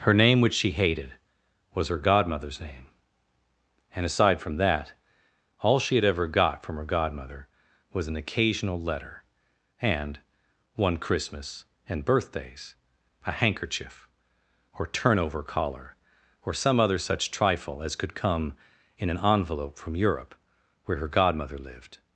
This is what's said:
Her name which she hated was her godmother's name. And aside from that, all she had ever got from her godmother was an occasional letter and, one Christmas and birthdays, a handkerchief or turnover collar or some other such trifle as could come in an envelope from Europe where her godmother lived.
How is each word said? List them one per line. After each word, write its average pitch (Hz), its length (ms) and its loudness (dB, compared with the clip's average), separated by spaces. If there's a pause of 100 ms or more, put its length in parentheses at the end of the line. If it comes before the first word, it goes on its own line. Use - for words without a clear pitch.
Her 104 140 6
name 120 260 8
which 117 140 4
she 98 160 0
hated 76 400 0 (640)
was 87 140 -2
her 85 100 -2
godmother's 80 600 2
name. 65 280 -14 (1080)
And 90 80 -4
aside 87 360 4
from 78 180 -6
that, 82 360 0 (680)
all 117 160 4
she 131 160 -2
had 117 100 4
ever 87 220 2
got 82 400 2
from 82 120 -8
her 78 80 -8
godmother 73 640 -4 (460)
was 87 140 -4
an 78 80 -6
occasional 98 680 -2
letter 82 420 -6 (560)
and, 73 380 -2 (560)
one 90 240 0
Christmas - 680 -6 (220)
and 78 160 -4
birthdays, - 720 -4 (540)
a - 40 -4
handkerchief - 760 -4 (720)
or 78 80 -2
turnover 82 560 2
collar 69 520 -4 (520)
or 85 60 -4
some 131 260 2
other 98 180 4
such - 320 -2
trifle 85 540 0
as 80 120 -4
could - 200 -8
come 82 380 0 (440)
in 90 140 -2
an 87 120 -4
envelope 85 540 0
from 80 180 -8
Europe 85 380 -2 (520)
where 87 120 -2
her 78 100 -6
godmother 76 520 0
lived. 64 400 -18 (160)